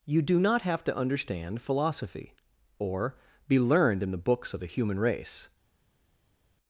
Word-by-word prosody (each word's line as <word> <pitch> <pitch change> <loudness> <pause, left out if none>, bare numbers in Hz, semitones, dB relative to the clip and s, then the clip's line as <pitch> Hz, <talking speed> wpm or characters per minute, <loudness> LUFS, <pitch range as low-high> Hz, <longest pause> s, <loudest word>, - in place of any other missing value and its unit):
You 160 +1 +2
do 175 +3 +4
not 225 +6 +4
have 170 -2 -1
to - - -1
understand 115 -7 -3
philosophy 145 +4 -3 0.5
or 105 +6 -3 0.3
be 135 -2 +5
learned 125 - +4
in 100 - -2
the 95 - -3
books 120 +8 0
of 100 - -7
the 90 - -7
human 100 +3 -2
race. 115 +1 -2
125 Hz, 150 wpm, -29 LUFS, 100-150 Hz, 0.5 s, be